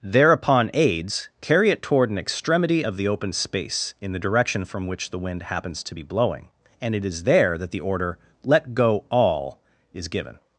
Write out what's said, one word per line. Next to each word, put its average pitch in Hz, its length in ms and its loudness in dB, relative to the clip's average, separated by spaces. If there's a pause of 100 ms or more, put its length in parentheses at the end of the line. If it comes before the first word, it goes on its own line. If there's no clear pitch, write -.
Thereupon 127 680 4
aids 98 560 0 (120)
carry 190 280 4
it - 140 -2
toward 127 260 2
an 104 80 -4
extremity 165 680 -2
of 104 160 -4
the 98 120 -2
open 101 240 -2
space - 680 -6
in 98 120 -6
the 92 80 -4
direction 101 440 0
from 95 220 -8
which 92 240 -8
the 92 80 -8
wind 90 260 -6
happens 87 400 -8
to - 120 -12
be 82 100 -12
blowing, 82 460 -2 (320)
and 117 120 -4
it 101 120 -2
is 85 180 -6
there 107 340 4
that 87 140 -6
the 101 80 -6
order: 87 380 -2 (260)
"Let 127 320 2
go 113 340 2
all!" 82 520 0 (320)
is 85 160 -10
given. 71 300 -8 (200)